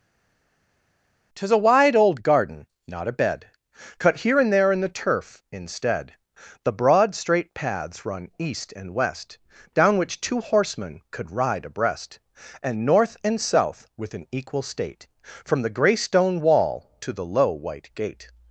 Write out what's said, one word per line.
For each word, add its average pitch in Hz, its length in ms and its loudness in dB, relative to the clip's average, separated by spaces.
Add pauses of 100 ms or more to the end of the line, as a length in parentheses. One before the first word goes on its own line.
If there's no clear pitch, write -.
(1300)
'Tis 190 160 -6
a 226 60 6
wide 240 400 6
old 196 280 4
garden. 85 440 2 (200)
Not 87 200 -6
a 123 60 -4
bed 101 320 -2 (540)
Cut 170 180 2
here 254 200 0
and 233 140 2
there 196 180 4
in 190 120 0
the 185 100 -4
turf; - 580 -6
instead, 90 640 -6 (500)
The 117 80 0
broad 165 420 4
straight - 380 -2
paths 95 500 -6
run 92 340 -8
east - 380 -8
and 92 180 -12
west, 110 440 -4 (360)
Down 190 220 4
which 180 240 -4
two 247 220 -4
horsemen 110 580 -2 (100)
could 85 220 -10
ride 110 320 -2
abreast, - 560 -4 (420)
And 113 220 -4
north 190 400 2
and 214 160 -2
south - 560 0
with 107 180 -10
an 87 160 -12
equal 131 320 -6
state. - 460 -10 (380)
From 139 160 0
the 113 80 -2
gray 139 260 2
stone 185 460 0
wall 98 480 2 (100)
to 127 140 -8
the 95 120 -6
low 104 280 2
white 76 400 -10
gate. - 340 -8 (240)